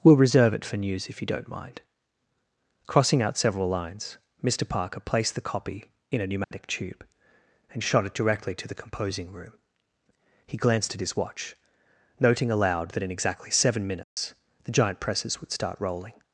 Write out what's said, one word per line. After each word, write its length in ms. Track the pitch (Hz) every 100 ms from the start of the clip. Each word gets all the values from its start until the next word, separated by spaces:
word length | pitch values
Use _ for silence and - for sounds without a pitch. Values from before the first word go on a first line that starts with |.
We'll 140 | 165 143
reserve 380 | 131 135 117
it 100 | 107
for 120 | - 101
news 300 | 98 92 -
if 120 | -
you 60 | -
don't 200 | - -
mind." 340 | 87 90 - _ _ _ _ _ _ _ _ _ _ -
Crossing 340 | 151 131 143
out 160 | 110 -
several 320 | 117 95 92
lines, 480 | 92 85 101 - - _ _
Mister 240 | - -
Parker 340 | - 104 90 113
placed 360 | - 117 113
the 100 | -
copy 400 | - 101 - 95 - _ _
in 120 | 127
a 60 | 95
pneumatic 400 | 98 98 - -
tube, 380 | - 90 - - _ _ _ _ _ _
and 100 | 113
shot 240 | - 123 98
it 80 |
directly 400 | - 110 107 -
to 140 | - -
the 100 | -
composing 540 | - - 101 98 90
room. 200 | 95 85 _ _ _ _ _ _ _ _ _ -
He 100 | -
glanced 380 | 123 110 -
at 60 | 101
his 160 | 92 -
watch, 400 | 90 - - - _ _ _ _ _ _
noting 320 | 123 120 120
aloud 400 | 107 98 85 85
that 120 | -
in 100 | 92
exactly 400 | 92 98 90 -
seven 360 | - 127 113 98
minutes 480 | 90 - - - _ _ _
the 80 | -
giant 260 | 120 104 95
presses 400 | - - 113 -
would 140 | -
start 240 | - 92 -
rolling. 360 | 98 87 101 - _